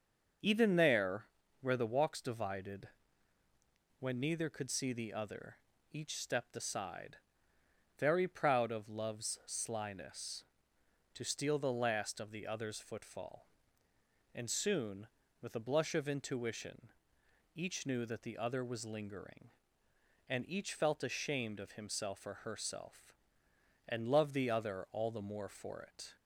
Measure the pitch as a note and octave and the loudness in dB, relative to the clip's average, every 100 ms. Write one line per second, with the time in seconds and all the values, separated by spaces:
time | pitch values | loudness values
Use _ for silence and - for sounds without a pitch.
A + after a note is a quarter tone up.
0 | _ _ _ _ F3 A3 A3 F3 D#3+ A2+ | _ _ _ _ 2 6 8 8 10 8
1 | F#2+ G2+ - _ _ _ C3 B2+ A2+ B2+ | 6 0 -6 _ _ _ 0 2 4 4
2 | D#3 - C3+ A2+ G2 G2 G2 G2 - _ | 2 0 -6 -2 -2 -2 -6 -10 -12 _
3 | _ _ _ _ _ _ _ _ _ _ | _ _ _ _ _ _ _ _ _ _
4 | C3 B2 D3 E3 D#3+ - C3 - C3+ A#2+ | -4 0 0 0 -2 -4 -4 0 0 0
5 | A2+ F#2+ G#2+ G2 - - _ _ _ D3 | -2 -4 -4 -6 -10 -16 _ _ _ -10
6 | D#3 - - B2 - A#2 - A2+ F#2 F2+ | -6 -6 0 0 0 -8 -4 -4 -4 -8
7 | - - _ _ _ _ _ _ _ - | -12 -16 _ _ _ _ _ _ _ 2
8 | C#3 F3 F#3 - D3+ B2+ A#2 A2+ G#2 G#2+ | 4 4 2 4 6 6 4 0 -4 -4
9 | A2 G#2+ A2 - - - - A2+ G#2 F#2+ | -4 -2 -6 -6 -6 -6 -2 -2 -4 -6
10 | C#2+ - - - - _ _ _ _ _ | -10 -10 -8 -10 -12 _ _ _ _ _
11 | _ - A#2+ - C#3+ D3+ C3+ A#2+ A#2+ A2 | _ -8 -4 0 2 2 2 2 4 2
12 | G2+ - G#2+ G#2+ G2 A2 A2 G#2+ - A2 | 0 -6 -8 -6 -4 -2 -4 -6 -8 -10
13 | - - - - - _ _ _ _ _ | -8 -10 -10 -12 -20 _ _ _ _ _
14 | _ _ _ - A#2 - G3+ F#3+ A2 G2 | _ _ _ -8 -2 0 2 2 0 -6
15 | G#2 _ _ _ A#2+ A#2+ A#2 D3 D#3 E3 | -12 _ _ _ -6 -6 2 2 4 0
16 | C#3+ C#3+ - C3 A#2 - G#2+ - A#2+ _ | 0 -4 -2 -2 -2 -4 -10 -12 -20 _
17 | _ _ _ _ _ - F3+ - C#3 B2 | _ _ _ _ _ -8 -6 -4 -2 0
18 | A2+ A2+ A#2 G#2+ A#2+ B2+ B2 A#2+ A2 A2 | 0 -4 -6 -2 0 0 -2 -4 -4 -4
19 | G#2 G2 - - A#2+ _ _ _ _ _ | -6 -8 -10 -16 -20 _ _ _ _ _
20 | _ _ - B2+ A#2 F#3 - - D3+ D3+ | _ _ -2 -2 0 -4 -4 2 2 2
21 | C3+ - - C#3 A2+ G2+ G2 - G#2 - | -2 -2 -2 0 -2 -4 -10 -10 -6 -4
22 | G#2 G2 G2+ G2 A2+ G#2 - G1+ G1+ - | -4 -4 -8 -8 -8 -6 -6 -6 -10 -16
23 | - - _ _ _ _ _ _ - A#2 | -20 -20 _ _ _ _ _ _ -6 -2
24 | A2+ C#3+ D3+ C3+ B2+ A2+ A2 F#2+ - G#2+ | 6 6 6 2 2 2 0 -4 -6 -2
25 | A2+ A2+ G2+ G#2 G2 - G2+ - - - | -2 -2 -6 -6 -6 -8 -8 -8 -10 -14
26 | - - | -16 -16